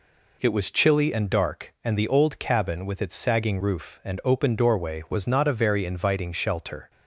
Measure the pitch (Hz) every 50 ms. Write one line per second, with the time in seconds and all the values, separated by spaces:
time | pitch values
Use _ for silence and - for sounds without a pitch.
0 | _ _ _ _ _ _ _ _ - - - 107 95 - - - - 156 147 151
1 | 147 147 - 110 104 95 117 104 92 76 76 _ - - _ _ _ 117 110 101
2 | 107 - 135 139 151 156 - _ - - 127 113 95 90 82 85 95 98 98 -
3 | 104 90 - - - 127 113 113 110 107 101 95 95 101 95 82 - - - -
4 | _ 98 92 95 - 127 131 - - 127 117 107 120 120 113 95 85 80 80 80
5 | 76 - - 104 - 120 127 135 147 147 127 107 117 107 104 101 95 90 90 87
6 | 104 101 98 92 90 87 85 - - 107 90 82 _ - - 71 - _ _ _
7 | _